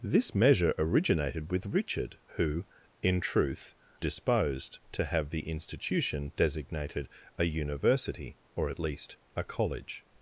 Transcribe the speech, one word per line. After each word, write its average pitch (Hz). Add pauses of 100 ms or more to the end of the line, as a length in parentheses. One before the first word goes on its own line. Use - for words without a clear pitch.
This 123
measure 101
originated 80
with 92
Richard, 107 (180)
who, 82 (360)
in 92
truth, - (260)
disposed 78 (120)
to 90
have 76
the 82
institution 80
designated 73 (300)
a 87
university, 76 (180)
or 76
at 69
least 78 (200)
a 85
college. - (160)